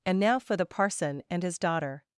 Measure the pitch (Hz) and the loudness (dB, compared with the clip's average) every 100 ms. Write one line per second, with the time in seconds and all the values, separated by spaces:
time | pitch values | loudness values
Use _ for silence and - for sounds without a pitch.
0 | - 190 202 254 - 196 175 - 196 - | 2 2 4 2 0 -2 -2 0 0 0
1 | 147 143 - 175 180 170 180 165 143 139 | -4 -4 -4 -4 -2 -2 0 0 -2 -8
2 | _ _ | _ _